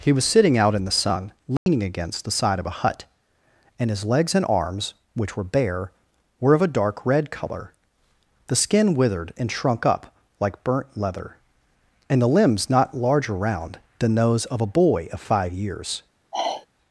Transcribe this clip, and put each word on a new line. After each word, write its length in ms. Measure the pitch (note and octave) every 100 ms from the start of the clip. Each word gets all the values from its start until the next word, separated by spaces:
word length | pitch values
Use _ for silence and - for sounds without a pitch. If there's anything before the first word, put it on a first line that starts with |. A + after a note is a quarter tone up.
He 100 | -
was 140 | C#3
sitting 320 | - A3+ G3+ A#2+
out 160 | G#2
in 120 | G#2
the 60 | F#2+
sun, 400 | - - F#2 G2 _ -
leaning 360 | C3 F#3 C#3+
against 420 | G2 F2+ E2+ -
the 60 | -
side 260 | - A2 F#2+
of 80 |
a 140 | F2+ -
hut; 260 | A2+ - - _ _ _ _ _ _ -
and 140 | A#2+
his 120 | G2+
legs 300 | G#2 B2+ E3
and 100 | G3 -
arms, 460 | G2+ E2+ G2 - - _
which 240 | B2 G2+ -
were 60 |
bare, 480 | F#2 C#3 A2+ F2+ F#2+ _ _ _ _ _
were 160 | C3
of 80 | D3+
a 40 | F#3
dark 380 | B2+ G#2 G#2
red 240 | B2 C#3+ D3+
color, 440 | - - F2 - _ _ _ _ _ _ _ -
the 80 |
skin 400 | B2 - G#3 G#3+
withered 360 | C#3 B2+ F#2 E2 -
and 140 | A#2
shrunk 340 | - C#3 A2+
up 260 | C#3 - - _ _ _
like 240 | G2+ -
burnt 240 | - C3 C3 G#2+
leather, 400 | G2 F2+ - - _ _ _ _ _ _ _
and 100 | C3
the 80 | A#2+
limbs 400 | E3+ G3 G#2 -
not 300 | B2+ C3 C3
larger 380 | B2 D3 B2+
round 420 | F#2+ G#2+ F#2+ E2+ - _ _
than 160 | A#2
those 300 | A2 A#2 A2+
of 140 | - A#2
a 140 | A2+
boy 340 | E3 F3 F2 E2
of 80 | -
five 320 | - G#2+ F2+
years. 480 | F2+ G#2 D#2 - - _ _ _ - - - - _ _